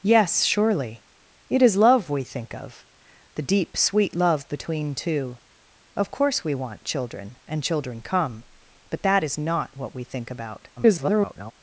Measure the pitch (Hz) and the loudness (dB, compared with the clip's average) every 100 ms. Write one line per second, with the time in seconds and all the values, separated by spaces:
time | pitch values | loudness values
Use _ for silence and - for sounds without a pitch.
0 | 196 226 190 - - - 220 180 120 117 | 6 4 4 0 0 2 2 0 -2 -8
1 | _ _ _ _ _ 254 247 190 220 262 | _ _ _ _ _ 6 6 8 6 6
2 | 156 143 131 127 113 117 107 - - _ | 2 -4 -4 -8 -8 -10 -12 -16 -20 _
3 | - - _ - 135 202 - - - 208 | -20 -20 _ -8 0 0 0 -2 0 2
4 | 208 180 175 151 - 147 - 156 147 139 | 2 2 2 0 -2 -8 -4 -4 -4 -4
5 | 170 151 131 120 _ _ _ _ _ - | -2 -2 -2 -8 _ _ _ _ _ -4
6 | 202 - 285 262 160 135 127 107 - 143 | -4 0 0 0 -4 -4 -6 -8 -6 -6
7 | 123 104 98 123 - 156 - 160 135 117 | -6 -8 -12 -16 -6 -4 0 -2 -2 -8
8 | - 185 147 110 - - _ _ _ 165 | -2 0 0 -6 -16 -20 _ _ _ -2
9 | 196 196 156 - 151 165 123 135 117 131 | 2 2 0 -4 -2 -2 -4 -8 -8 -8
10 | 123 127 117 123 113 - - - 226 170 | -8 -8 -8 -10 -10 -12 -16 4 4 4
11 | 135 214 196 - 208 _ | 0 0 0 -4 -14 _